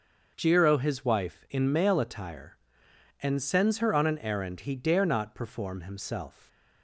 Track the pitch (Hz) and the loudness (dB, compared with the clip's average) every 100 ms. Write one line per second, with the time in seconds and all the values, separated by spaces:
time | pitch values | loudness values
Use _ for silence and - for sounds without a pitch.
0 | _ _ _ - 160 175 160 147 147 135 | _ _ _ -2 4 6 6 4 2 0
1 | 123 110 90 - _ 135 135 151 196 175 | 0 0 0 -8 _ -2 0 2 2 2
2 | 113 - 90 76 71 _ _ _ _ _ | 0 -6 -10 -10 -14 _ _ _ _ _
3 | _ _ 143 139 - 185 214 214 226 151 | _ _ -4 -4 0 2 2 2 0 2
4 | 156 151 110 104 92 90 143 131 147 175 | 0 -2 -2 -2 -2 -6 -6 -4 0 2
5 | 190 117 104 - 117 - 95 92 87 98 | 2 0 -4 -8 -8 -6 -6 -6 -8 -10
6 | - 107 73 _ _ _ _ _ | -6 -6 -8 _ _ _ _ _